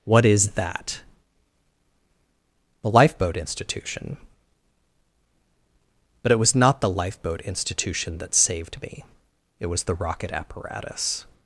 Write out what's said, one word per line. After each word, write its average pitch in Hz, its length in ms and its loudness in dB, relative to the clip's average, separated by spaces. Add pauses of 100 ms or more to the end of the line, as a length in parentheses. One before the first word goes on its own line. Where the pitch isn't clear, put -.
"What 113 200 6
is 104 260 4
that?" - 500 -8 (1800)
"The 113 80 -2
Lifeboat 110 480 6
Institution." - 800 -8 (2000)
"But 117 80 2
it 113 80 6
was 110 160 2
not 131 260 4
the 107 80 0
Lifeboat 92 520 -4
Institution - 760 -6
that 82 180 -8
saved - 460 0
me. - 240 -14 (540)
It - 80 -6
was 87 160 -2
the 92 120 -2
Rocket 85 360 -6
apparatus." - 920 -8 (200)